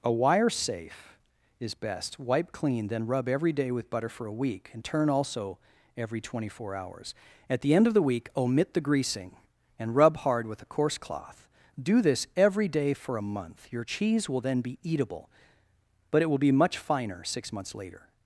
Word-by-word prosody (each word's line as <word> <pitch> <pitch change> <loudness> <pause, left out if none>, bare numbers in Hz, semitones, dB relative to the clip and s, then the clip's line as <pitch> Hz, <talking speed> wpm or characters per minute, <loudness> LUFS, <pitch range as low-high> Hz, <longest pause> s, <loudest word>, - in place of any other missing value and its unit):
A 120 - +2
wire 135 - +5
safe 85 - -5 0.4
is - - -6
best. - - -6
Wipe 135 +6 0
clean; 125 -9 -2
then 115 +1 -4
rub 130 +1 -1
every 160 +6 +1
day 140 -3 -1
with 120 -2 -4
butter 115 -1 -3
for 120 - -10
a 105 - -9
week, 115 -5 -4
and 115 - -13
turn 155 +1 +1
also 135 -9 -2 0.4
every 115 -1 -5
twenty 110 0 -7
four 100 -1 -10
hours. 95 -2 -10 0.4
At 125 - 0
the 145 +2 +4
end 205 +5 +8
of 235 - +3
the 210 - +7
week, 125 -6 0
omit 135 +7 +2
the 175 - +1
greasing, 130 - -1 0.4
and 115 +1 -5
rub 155 +2 +8
hard 120 -6 0
with 110 -1 -10
a - - -25
coarse 150 -1 0
cloth. - - -12 0.3
Do 205 - +5
this 140 - +3
every 205 +2 +5
day 145 -4 0
for 130 -1 -6
a 110 - -4
month. 100 -4 -9
Your 120 -1 -6
cheese 215 - 0
will 130 -3 -2
then 130 -1 0
be 125 +1 -9
eatable, 160 -8 -3 0.8
but 155 - +5
it 160 - 0
will 140 - +2
be 145 0 +5
much 140 +7 +4
finer 115 - -3
six - - -5
months - - -8
later. - - -14
130 Hz, 200 wpm, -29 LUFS, 115-150 Hz, 0.8 s, end